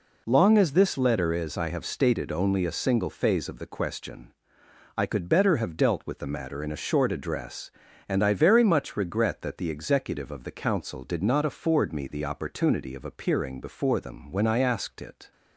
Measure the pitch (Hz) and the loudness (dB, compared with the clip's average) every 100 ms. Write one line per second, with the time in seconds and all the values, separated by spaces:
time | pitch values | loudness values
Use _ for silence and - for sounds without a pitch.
0 | _ _ - 135 196 214 175 143 196 - | _ _ 2 4 6 6 6 4 2 2
1 | 127 113 82 85 80 - 82 82 - - | 2 4 2 0 -2 -2 -2 -4 -6 2
2 | 127 110 73 80 98 98 85 - 139 120 | 2 2 0 0 2 2 0 -2 0 0
3 | 87 - 117 92 - 64 82 - 80 - | 0 -2 0 0 -2 -10 -12 -4 -4 -4
4 | - 53 58 _ _ _ _ - - - | -12 -14 -18 _ _ _ _ -20 -10 -4
5 | 104 104 87 170 196 139 104 80 131 95 | -2 -2 2 2 4 2 -2 0 0 2
6 | - 73 71 71 65 71 76 76 - 151 | -4 -6 -6 -6 -6 -6 -4 -6 0 0
7 | 127 82 76 73 60 - - _ _ - | 2 -2 -4 -4 -6 -14 -16 _ _ -20
8 | - 98 104 98 165 226 226 160 - - | -4 0 2 4 4 6 4 2 0 -4
9 | 90 104 110 76 78 - 85 76 78 139 | -2 0 0 0 -8 -4 -4 -4 0 0
10 | - 73 67 69 64 - 127 101 - 65 | 0 -6 -6 -8 -10 -6 -2 -2 -4 -12
11 | 64 85 98 143 147 - 165 160 90 76 | -6 -2 0 0 -2 -2 0 2 0 -2
12 | 67 73 73 73 78 - 160 95 67 65 | -4 -4 -4 -4 -8 0 0 0 -2 -10
13 | 69 - - 131 67 65 65 - 135 113 | -10 -6 -2 -2 -2 -6 -10 -2 0 0
14 | - 57 69 85 110 113 131 113 - - | -4 -14 -6 0 2 2 0 -2 -6 -12
15 | 58 _ - _ _ | -16 _ -20 _ _